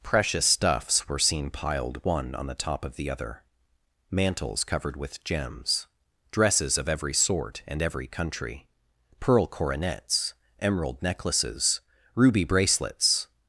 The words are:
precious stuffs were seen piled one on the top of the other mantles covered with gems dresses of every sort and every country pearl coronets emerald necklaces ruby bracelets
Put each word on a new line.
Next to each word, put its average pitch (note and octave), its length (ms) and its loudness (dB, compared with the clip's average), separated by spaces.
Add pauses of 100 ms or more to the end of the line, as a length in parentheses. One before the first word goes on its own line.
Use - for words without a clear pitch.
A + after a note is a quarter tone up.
precious G#2 420 2
stuffs - 640 2
were C#2+ 120 -4
seen D2 300 0
piled C2 540 -4
one C2+ 320 -2
on C2+ 120 -6
the C2 80 -6
top - 280 -4
of C#2 120 -8
the C#2+ 140 -6
other C2 340 -8 (640)
mantles F#2 540 0
covered C#2+ 340 -4
with C#2 260 -10
gems C2 640 -4 (440)
dresses G2 460 2
of C#2+ 120 -2
every D2+ 240 -2
sort C#2+ 540 0
and D2+ 140 -4
every C#2+ 260 -4
country C2 600 -8 (520)
pearl A#2 260 4
coronets - 880 -2 (240)
emerald E2 440 0
necklaces - 800 0 (340)
ruby A2+ 280 8
bracelets - 840 2 (220)